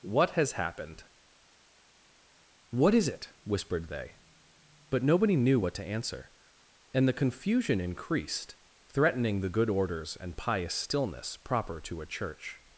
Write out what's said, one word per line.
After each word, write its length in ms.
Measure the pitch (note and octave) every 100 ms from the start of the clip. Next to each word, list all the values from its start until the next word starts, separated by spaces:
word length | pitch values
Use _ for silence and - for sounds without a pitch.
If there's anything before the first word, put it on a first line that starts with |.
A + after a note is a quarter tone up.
"What 300 | - A#2 F3+
has 220 | - C#3
happened? 520 | - E2+ - D#2+ D#2+ - _ _ _ _ _ _ _ _ _ _ _ _ _ _ _ _
What 220 | A#2+ E3
is 140 | A3+ D#3+
it?" 260 | - - -
whispered 420 | G#2 G2+ - F2 E2
they; 280 | D2 B1 - _ _ _ _ _ _ _
but 140 | B2+
nobody 320 | C3+ F3 G#3
knew 240 | E3 A#2+ C3+
what 180 | F2+
to 80 | -
answer, 480 | F2 A2 B2 C2 - _ _ _ _ _ _
and 140 | B2+ C3
the 60 |
confusion 680 | B2+ C3+ - F#3+ A#3+ A#3 G#2
increased, 720 | F2+ F2+ - D#3 D2+ - - - _ _ _
threatening 540 | C3+ C#3+ B2+ A#2 G2
the 80 | F#2+
good 200 | F#2+ A2+
orders 480 | G2 F#2 E2+ D#2 -
and 200 | F2+ E2
pious 360 | - G#2 F2
stillness 640 | - - C#3+ A#2+ C2 - -
proper 440 | - A#2+ F#2+ E2
to 200 | - E2
a 60 | D2+
church. 560 | - F2+ D2 - - -